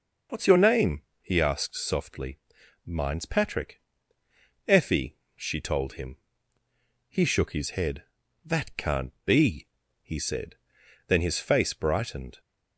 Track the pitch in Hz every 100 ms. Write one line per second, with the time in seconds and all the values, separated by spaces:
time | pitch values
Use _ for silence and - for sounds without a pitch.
0 | _ _ _ 233 - 180 208 160 107 71
1 | _ _ - 87 76 67 - - - 73
2 | - - 67 67 _ _ - _ - 80
3 | 71 80 - - 208 - 71 - _ _
4 | _ _ _ _ _ _ - 190 - 78
5 | 64 _ _ _ - 78 - 73 67 -
6 | 65 65 _ _ _ _ _ _ _ _
7 | _ - 165 - 78 76 71 - 80 71
8 | _ _ _ _ 156 160 - - - 69
9 | 64 _ - 120 143 76 _ _ _ _
10 | _ 76 - 62 - _ _ _ _ _
11 | _ 87 87 - - 139 92 - 78 85
12 | 117 69 64 - _ _ _